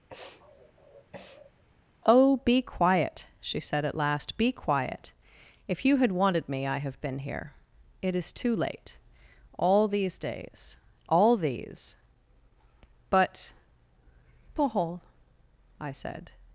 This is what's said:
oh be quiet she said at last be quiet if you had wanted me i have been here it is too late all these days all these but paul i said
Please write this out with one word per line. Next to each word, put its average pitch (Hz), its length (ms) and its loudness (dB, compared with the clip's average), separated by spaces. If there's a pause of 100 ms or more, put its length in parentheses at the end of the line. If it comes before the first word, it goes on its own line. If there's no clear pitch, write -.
(2000)
oh 262 320 8
be 247 240 4
quiet - 640 0 (120)
she - 200 -6
said 147 260 -4
at - 100 -4
last 147 400 -2
be 240 160 0
quiet - 640 -4 (540)
if 190 180 -4
you 269 120 6
had 247 140 2
wanted 180 380 0
me 135 180 -4
i 135 100 -2
have 139 240 -6
been 139 180 -6
here 139 340 -8 (480)
it 185 140 -2
is 175 180 -4
too 240 220 0
late - 420 -6 (600)
all 202 300 4
these 196 300 -2
days - 600 -10 (300)
all 214 300 6
these - 580 -6 (1120)
but - 440 0 (1000)
paul 185 460 -2 (760)
i 147 120 -8
said - 440 -10 (220)